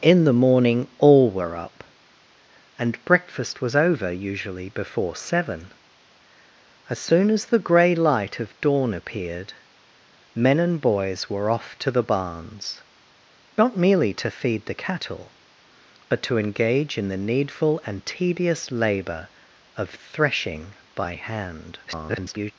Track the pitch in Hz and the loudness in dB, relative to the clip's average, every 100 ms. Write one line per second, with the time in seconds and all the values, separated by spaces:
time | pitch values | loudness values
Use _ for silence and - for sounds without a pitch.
0 | 160 180 156 123 127 127 123 120 135 - | 6 6 6 6 6 6 4 2 -4 4
1 | 147 139 123 95 85 85 85 _ - _ | 8 8 6 2 -4 -6 -12 _ -20 _
2 | _ _ _ _ _ _ _ - 120 117 | _ _ _ _ _ _ _ -4 -4 -4
3 | - 180 - - 120 - 123 143 170 143 | 2 2 2 -10 -10 -6 -2 2 2 0
4 | 92 90 98 98 104 92 92 - 98 - | -2 -4 -6 -6 -8 -10 -10 -8 -6 -4
5 | 90 - - 170 156 85 87 - _ _ | -4 -6 -4 -4 -4 -8 -12 -20 _ _
6 | _ _ _ _ _ _ _ _ - 117 | _ _ _ _ _ _ _ _ -10 -10
7 | - 165 208 214 - 233 175 170 175 170 | 2 4 4 0 0 -2 4 4 6 4
8 | 160 120 98 - 110 _ 147 143 127 87 | 2 2 -2 -8 -10 _ 0 2 0 -4
9 | - 107 87 87 98 - _ _ _ _ | -6 -8 -6 -8 -10 -18 _ _ _ _
10 | _ _ _ 117 127 147 175 165 127 101 | _ _ _ 0 2 4 2 2 2 2
11 | 98 92 - 101 104 113 - - 139 123 | -2 -6 -6 -4 0 -2 -4 -6 -2 -2
12 | 113 101 92 82 85 104 - - _ _ | 0 0 -2 -8 -14 -14 -14 -14 _ _
13 | _ _ _ _ _ - 247 214 180 190 | _ _ _ _ _ 0 2 4 4 4
14 | 110 95 110 - 127 110 - 98 - 185 | 2 -2 -6 -4 -2 -2 -4 -8 -6 -8
15 | - 95 90 _ _ _ _ _ _ _ | -8 -12 -12 _ _ _ _ _ _ _
16 | _ 123 - 120 104 101 113 131 151 - | _ -4 0 -2 -2 0 0 2 -2 -4
17 | 98 95 101 127 143 - 156 156 - 98 | -4 -4 -2 -2 -2 -2 0 0 -6 -10
18 | - - 180 175 175 160 - 120 110 98 | -10 -4 -4 -2 -2 -4 -6 -2 0 0
19 | 87 80 87 - _ _ _ - 95 - | -4 -10 -12 -20 _ _ _ -8 -8 -10
20 | - - 151 - - 78 85 - _ - | -16 -2 -2 -2 -6 -10 -14 -20 _ -8
21 | 90 85 - 110 92 80 87 - - 82 | -8 -8 -10 -8 -8 -12 -16 -18 -14 -12
22 | 78 - 92 107 104 | -8 -8 -8 -8 -8